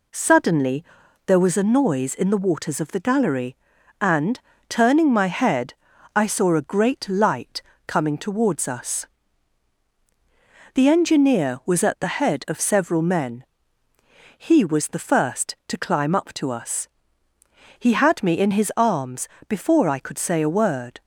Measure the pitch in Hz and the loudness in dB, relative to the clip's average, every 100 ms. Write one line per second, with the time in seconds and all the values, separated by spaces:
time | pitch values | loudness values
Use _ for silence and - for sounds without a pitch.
0 | _ - - 320 - 160 131 135 - _ | _ -10 2 4 4 0 0 -4 -10 _
1 | _ _ - 185 185 202 202 254 262 131 | _ _ 0 2 2 0 2 2 2 -2
2 | 131 - 190 208 190 156 - 143 156 190 | -4 -4 -2 0 -2 -2 -4 -6 -6 -4
3 | 247 277 226 131 127 - _ _ _ _ | -2 0 0 -2 -6 -12 _ _ _ _
4 | 196 160 165 254 _ _ _ - 233 294 | 0 0 0 -4 _ _ _ 0 4 4
5 | 320 226 190 - 247 139 127 - _ _ | 4 2 0 0 0 0 -4 -14 _ _
6 | - - 214 - 185 160 143 202 226 277 | -4 -2 -2 0 2 0 0 0 0 -2
7 | - 190 214 127 - - _ _ - 180 | -4 0 0 0 -8 -16 _ _ -4 -2
8 | 156 147 - 202 226 151 - 123 - - | -2 -4 -6 -2 -2 -2 -6 -8 -8 -10
9 | - _ _ _ _ _ _ _ _ _ | -10 _ _ _ _ _ _ _ _ _
10 | _ _ _ _ _ _ - - 262 339 | _ _ _ _ _ _ -6 2 4 4
11 | 330 311 277 233 139 127 - 175 208 - | 4 4 4 4 0 -4 -2 0 0 -2
12 | 180 - 277 143 - 160 - 208 175 170 | -6 -2 -2 -2 -6 -6 0 0 0 0
13 | 165 180 127 120 _ _ _ _ _ _ | 0 0 -4 -10 _ _ _ _ _ _
14 | _ _ - _ - 320 175 151 - 170 | _ _ -20 _ 2 4 4 0 -2 -8
15 | - 262 135 - - - - - - 160 | 0 0 0 -4 -10 -10 -10 -10 -2 -2
16 | 147 185 - - 139 117 - - - _ | 0 -2 -4 -8 -6 -6 -8 -10 -10 _
17 | _ _ _ _ _ _ - _ 240 208 | _ _ _ _ _ _ -20 _ 0 4
18 | 285 339 185 170 202 202 208 - 233 160 | 2 2 0 0 2 0 -2 0 0 0
19 | 131 127 - - - 208 - 320 180 135 | -4 -10 -14 -16 -8 -6 2 2 2 -2
20 | - 143 - 165 156 180 220 135 120 - | -6 -8 -2 0 0 0 0 -2 -8 -18